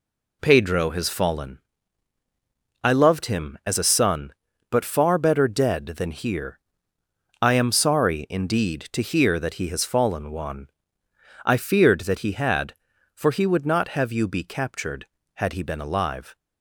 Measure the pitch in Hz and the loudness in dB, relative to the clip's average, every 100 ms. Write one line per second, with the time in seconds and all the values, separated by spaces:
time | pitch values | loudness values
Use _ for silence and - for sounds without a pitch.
0 | _ _ _ _ 151 135 95 90 80 85 | _ _ _ _ 6 6 6 0 0 -2
1 | 82 - 87 78 67 67 _ _ _ _ | -6 -2 -2 -2 -8 -14 _ _ _ _
2 | _ _ _ _ _ _ _ _ 123 131 | _ _ _ _ _ _ _ _ 0 6
3 | 147 160 - 92 73 67 - 92 87 - | 6 4 -2 -4 -4 -8 -4 -2 0 2
4 | 110 80 69 _ _ _ _ 120 - - | 2 0 -6 _ _ _ _ -2 0 2
5 | 160 175 156 151 135 104 131 82 73 82 | 2 4 2 2 2 2 0 0 -6 -6
6 | 87 76 120 87 67 - _ _ _ _ | -6 -4 -6 -4 -6 -14 _ _ _ _
7 | _ _ _ _ 117 123 120 113 151 151 | _ _ _ _ 2 2 2 2 2 2
8 | 107 78 73 95 92 113 101 76 - - | 2 0 -6 -4 -2 0 -2 -4 -8 -8
9 | 113 165 120 85 80 - 87 85 - 123 | -2 2 2 2 -2 -4 -6 -4 -2 0
10 | 120 80 73 78 73 69 69 _ _ _ | 0 -2 -8 -8 -8 -10 -16 _ _ _
11 | _ _ _ - - 123 - 202 160 90 | _ _ _ -4 0 0 0 4 6 4
12 | 87 92 110 95 139 78 71 _ _ _ | 0 -4 -4 -4 -2 -2 -4 _ _ _
13 | _ _ 151 147 196 175 143 165 170 143 | _ _ -2 2 2 2 0 -2 -2 -2
14 | 123 113 107 92 85 - 131 - 80 69 | -2 0 -2 -2 -6 -6 -6 -6 -8 -10
15 | - _ _ - 98 92 80 76 73 95 | -14 _ _ -6 -4 -4 -6 -8 -4 -2
16 | 87 65 - - _ _ | -2 -6 -14 -20 _ _